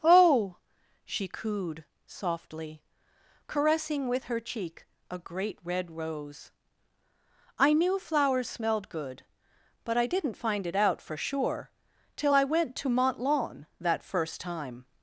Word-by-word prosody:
"Oh!" 315 Hz, -, +8 dB, 0.5 s
she 195 Hz, -, -2 dB
cooed 185 Hz, -6 st, -4 dB, 0.2 s
softly, 160 Hz, -3 st, -6 dB, 0.6 s
caressing 305 Hz, -2 st, +1 dB
with 250 Hz, +1 st, 0 dB
her 235 Hz, -2 st, -2 dB
cheek 210 Hz, -7 st, -7 dB, 0.2 s
a 180 Hz, -, -5 dB
great 190 Hz, +4 st, -5 dB
red 175 Hz, 0 st, -3 dB
rose. 155 Hz, -2 st, -7 dB, 1.1 s
"I 290 Hz, +2 st, +7 dB
knew 360 Hz, +5 st, +3 dB
flowers 275 Hz, -8 st, +2 dB
smelled 220 Hz, -3 st, -1 dB
good, 145 Hz, -6 st, -7 dB, 0.6 s
but 230 Hz, -1 st, -1 dB
I 240 Hz, 0 st, +4 dB
didn't 305 Hz, -, -1 dB
find 210 Hz, -4 st, -1 dB
it 170 Hz, +2 st, -4 dB
out 205 Hz, +1 st, +3 dB
for 155 Hz, -, -7 dB
sure 275 Hz, -, -2 dB, 0.4 s
till 285 Hz, -1 st, +3 dB
I 275 Hz, 0 st, +7 dB
went 315 Hz, -3 st, +1 dB
to 275 Hz, -, -2 dB
Mont 255 Hz, +1 st, +3 dB
Lawn 260 Hz, -, 0 dB
that 170 Hz, -1 st, +1 dB
first 165 Hz, -4 st, -2 dB
time. 145 Hz, -9 st, -7 dB
220 Hz, 135 wpm, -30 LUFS, 170-275 Hz, 1.1 s, Oh